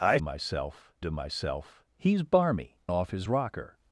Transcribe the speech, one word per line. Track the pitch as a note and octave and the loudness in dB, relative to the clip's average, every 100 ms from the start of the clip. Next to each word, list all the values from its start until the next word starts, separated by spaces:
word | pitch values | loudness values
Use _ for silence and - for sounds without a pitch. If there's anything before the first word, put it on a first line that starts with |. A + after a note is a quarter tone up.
I | F#2 C#3 | 4 2
myself | D2+ C#2+ - E2 C#2+ - _ _ | 0 -6 -4 -4 -4 -10 _ _
to | E2+ | -6
myself, | D#2 D2 - E2+ C#2 - - _ _ | -6 -6 -6 -4 -4 -10 -20 _ _
'He's | F#3 G3+ | 2 2
barmy | D#3+ F#3 F3 G2 - _ - | 4 4 4 0 -4 _ -2
off | F2 F2+ | 0 0
his | F#2+ G#2 | -4 -2
rocker.' | C3+ B2 - - _ _ | -2 -2 -8 -12 _ _